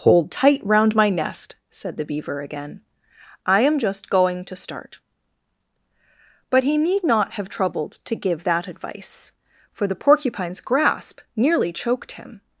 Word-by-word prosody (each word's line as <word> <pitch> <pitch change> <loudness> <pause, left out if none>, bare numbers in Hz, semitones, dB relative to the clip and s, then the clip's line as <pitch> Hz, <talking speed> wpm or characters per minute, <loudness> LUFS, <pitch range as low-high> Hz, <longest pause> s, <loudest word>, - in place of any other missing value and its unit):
'Hold 170 -3 +5
tight 275 +2 +4
round 215 +1 +4
my 215 -1 +5
nest,' 165 -5 -2
said - - -3
the 150 - -4
beaver 150 -1 -5
again; 145 +6 -10 0.6
'I 190 +3 +5
am 295 +4 +4
just 200 -5 -2
going 185 -1 +2
to 185 - -10
start.' 185 - -7 1.5
But 260 0 +4
he 290 +3 +1
need 360 +6 +1
not 225 - +2
have 200 -2 -6
troubled 180 -5 -3
to 230 - -2
give 175 -6 -3
that 175 +1 0
advice, 180 - -3 0.4
for 205 - -3
the 190 -1 -2
porcupine's 240 - +2
grasp 275 +5 +1
nearly 255 - +2
choked 240 +8 -3
him. 220 -4 -16
200 Hz, 150 wpm, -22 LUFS, 180-255 Hz, 1.5 s, Hold